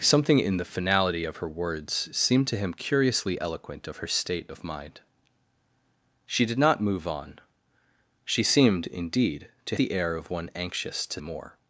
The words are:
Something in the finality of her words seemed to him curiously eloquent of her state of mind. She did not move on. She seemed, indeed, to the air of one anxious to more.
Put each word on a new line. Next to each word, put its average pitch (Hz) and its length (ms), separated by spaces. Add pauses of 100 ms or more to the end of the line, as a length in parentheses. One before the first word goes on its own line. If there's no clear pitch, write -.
Something 147 360
in 95 180
the 87 80
finality 92 600
of 78 120
her 87 100
words 80 640
seemed 131 360
to 117 100
him 98 160
curiously 127 680
eloquent 78 480
of 78 100
her 82 100
state - 420
of - 140
mind. 76 380 (1200)
She - 180
did 117 140
not 147 240
move 98 260
on. 76 320 (880)
She - 160
seemed, 107 460
indeed, 87 640 (160)
to - 120
the - 160
air 85 240
of 78 120
one 85 240
anxious - 540
to - 140
more. 76 380 (120)